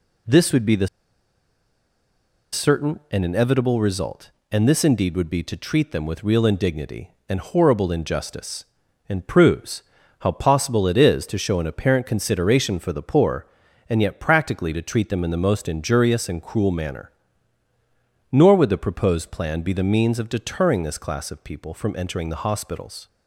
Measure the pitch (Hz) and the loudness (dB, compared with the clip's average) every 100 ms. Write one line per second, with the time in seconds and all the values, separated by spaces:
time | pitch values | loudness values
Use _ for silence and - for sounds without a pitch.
0 | _ _ - 147 170 135 107 104 95 _ | _ _ 2 4 4 0 2 0 0 _
1 | _ _ _ _ _ _ _ _ _ _ | _ _ _ _ _ _ _ _ _ _
2 | _ _ _ _ _ - - 147 147 160 | _ _ _ _ _ -2 0 2 0 -6
3 | _ 101 87 92 120 131 123 120 107 92 | _ -2 0 0 2 2 2 0 0 0
4 | 64 - - _ _ 107 113 160 165 107 | -6 -8 -20 _ _ 2 2 4 2 2
5 | 92 87 82 87 - 85 - 156 147 82 | 0 -2 -2 -4 -6 -10 -2 -2 -2 -4
6 | 78 80 101 113 113 98 92 76 65 57 | -6 -4 0 2 2 2 0 -2 -10 -12
7 | - _ _ 95 - 175 165 110 92 85 | -14 _ _ -8 -2 2 4 4 0 -2
8 | 78 78 - - - - - _ _ _ | -4 -6 -6 -14 -12 -14 -16 _ _ _
9 | - 95 - 175 160 71 - - _ _ | -8 -8 2 6 6 4 -6 -16 _ _
10 | _ _ 98 82 - 139 - 113 92 92 | _ _ -4 0 2 2 2 0 2 4
11 | 143 71 - 101 - 92 80 - 135 131 | 4 4 -4 -6 -2 -2 -2 -2 0 0
12 | 123 110 - 92 90 131 - 90 - 73 | 0 -4 -2 0 2 2 0 -4 -4 -8
13 | - 151 95 65 - _ _ _ _ 113 | 0 0 2 -2 -12 _ _ _ _ 0
14 | 98 - - 160 151 110 82 80 - 120 | 0 -2 0 0 0 -6 -4 -4 -2 -2
15 | 101 92 85 85 95 104 - 80 78 120 | 0 -2 -2 0 0 0 -4 -6 0 2
16 | 120 117 - 85 - 113 98 85 78 58 | 2 0 -4 -8 -6 -2 0 -2 -6 -10
17 | - _ _ _ _ _ _ _ _ _ | -16 _ _ _ _ _ _ _ _ _
18 | _ _ _ 131 175 196 123 95 - - | _ _ _ 6 8 8 4 0 -4 -2
19 | 101 85 - - 80 80 85 92 95 110 | 0 0 -4 -8 -6 -4 -4 -2 2 2
20 | 113 120 110 117 - - 180 107 78 - | 2 -2 -4 -6 -8 -2 0 0 -2 -8
21 | - 71 - 78 - 73 78 80 107 87 | -8 -8 -10 -14 -14 -14 -12 -6 -6 -4
22 | 90 92 82 78 107 104 - 87 - - | -6 -6 -6 -4 -4 -4 -6 -12 -12 -18
23 | - _ | -20 _